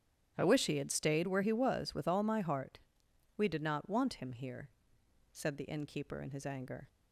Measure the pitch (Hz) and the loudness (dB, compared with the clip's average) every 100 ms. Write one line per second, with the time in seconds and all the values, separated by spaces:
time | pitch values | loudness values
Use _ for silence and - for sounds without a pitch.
0 | _ _ _ - 175 262 - 147 143 - | _ _ _ 2 6 6 4 0 0 0
1 | 151 156 180 190 202 220 254 - - - | 2 2 2 2 2 2 2 0 -2 -2
2 | 156 190 214 220 165 139 - - _ _ | 0 2 2 0 0 -2 -2 -14 _ _
3 | _ _ _ - 208 156 156 147 - 214 | _ _ _ 0 0 2 0 -2 0 0
4 | 262 - 127 120 131 123 147 _ _ _ | 0 -2 -8 -6 -8 -8 -12 _ _ _
5 | _ _ _ - 160 139 143 151 147 147 | _ _ _ -4 -4 -2 -4 -4 -4 -6
6 | 139 147 143 139 139 135 127 127 131 _ | -6 -6 -6 -6 -6 -6 -8 -10 -12 _
7 | _ | _